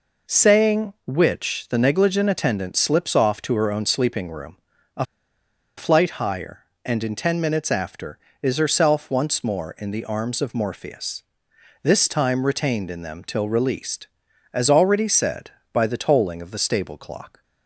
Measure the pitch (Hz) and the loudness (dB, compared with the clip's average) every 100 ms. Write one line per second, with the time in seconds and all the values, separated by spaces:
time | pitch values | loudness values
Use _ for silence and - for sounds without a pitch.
0 | _ _ - - 208 208 220 214 214 - | _ _ -4 2 6 6 4 0 -4 -10
1 | - 139 156 87 - - - 117 127 160 | -4 2 2 2 -6 -8 -2 2 2 4
2 | 196 190 202 185 139 101 92 - - 147 | 2 2 0 0 0 0 -2 -4 2 0
3 | - 143 107 104 - 113 107 104 107 - | 2 2 2 0 -2 0 0 -2 -2 0
4 | 123 113 90 80 73 - _ _ _ - | 0 -2 -6 -10 -12 -16 _ _ _ -6
5 | 131 _ _ _ _ _ _ - - 160 | -6 _ _ _ _ _ _ -10 2 2
6 | 175 - 110 92 82 - _ _ 127 117 | 2 -2 -4 -4 -8 -16 _ _ -4 -2
7 | 110 107 170 170 160 156 - 104 90 - | -2 -2 -2 -2 -2 -2 -2 -4 -4 -8
8 | 80 - _ _ 135 131 156 - 156 151 | -12 -12 _ _ -2 0 0 2 4 2
9 | - 127 147 - 117 95 80 - 101 107 | 0 -2 -2 -2 -2 -4 -6 -8 -6 -6
10 | - 107 117 123 131 120 101 - 78 - | -4 -4 -4 -4 -4 -2 -4 -4 -14 -10
11 | - - _ _ _ _ - _ 139 208 | -12 -12 _ _ _ _ -20 _ 2 2
12 | - 151 127 127 135 - 143 113 90 85 | 2 0 0 2 0 0 -2 -2 -4 -6
13 | 82 80 - 113 107 113 131 104 - - | -8 -10 -6 -4 0 0 0 -2 -8 -12
14 | - _ _ _ _ - 127 147 190 202 | -16 _ _ _ _ -2 4 6 6 2
15 | 214 - 95 60 - _ _ 120 113 120 | 2 0 0 -4 -14 _ _ 0 0 0
16 | - 139 95 85 87 104 - 107 90 73 | 4 4 4 -4 -8 -6 -2 -2 -2 -10
17 | - - - _ _ _ | -12 -12 -12 _ _ _